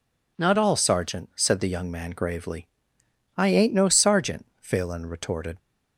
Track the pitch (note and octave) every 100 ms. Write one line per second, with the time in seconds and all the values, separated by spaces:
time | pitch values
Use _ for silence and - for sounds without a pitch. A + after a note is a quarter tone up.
0 | _ _ _ - E3+ G3+ G#3 C#3+ - F2+
1 | F2 F2 E2+ - - F#2+ F#2+ F2+ F2+ E2+
2 | E2+ F2 F2 E2+ E2+ E2 - _ _ _
3 | _ _ _ - F#3+ F#3 A3+ G#3 F#3+ -
4 | G3+ G3+ - D#2 - _ - G2 F2 E2+
5 | E2+ E2 - E2+ E2 E2 _ _ _